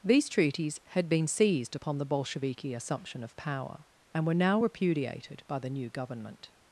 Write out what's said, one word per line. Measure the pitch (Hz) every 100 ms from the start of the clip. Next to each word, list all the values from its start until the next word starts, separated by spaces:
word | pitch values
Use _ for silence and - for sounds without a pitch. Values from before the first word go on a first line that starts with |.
These | 190 269 -
treaties | - 151 156 151 - -
had | 185 170
been | 165 156
seized | - 214 156 117
upon | 135 - 143
the |
Bolsheviki | 143 143 131 151 135 127 143
assumption | 120 - 135 98 127
of | 113
power, | - 147 139 - - - _ _
and | 160
were | 160
now | 170 185 208
repudiated | 233 - 185 151 123 - - - -
by | 139
the | 127
new | 135 120
government. | 139 127 120 107 - - _ _